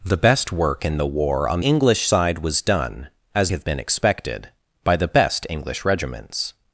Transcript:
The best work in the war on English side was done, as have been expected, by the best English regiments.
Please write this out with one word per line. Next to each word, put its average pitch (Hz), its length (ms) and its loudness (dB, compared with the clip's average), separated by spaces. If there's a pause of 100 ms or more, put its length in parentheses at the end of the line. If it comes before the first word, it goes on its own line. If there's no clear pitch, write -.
The 90 140 0
best 123 340 2
work 82 340 -2
in 78 120 0
the 73 100 0
war 71 420 0
on 87 140 0
English 139 440 4
side 87 320 2
was 78 240 -2
done, 65 460 -2 (260)
as 98 180 2
have 82 140 -4
been 76 140 -2
expected, - 720 -2 (340)
by 87 140 2
the 82 100 0
best 98 420 0
English - 360 -8
regiments. 64 680 -4 (180)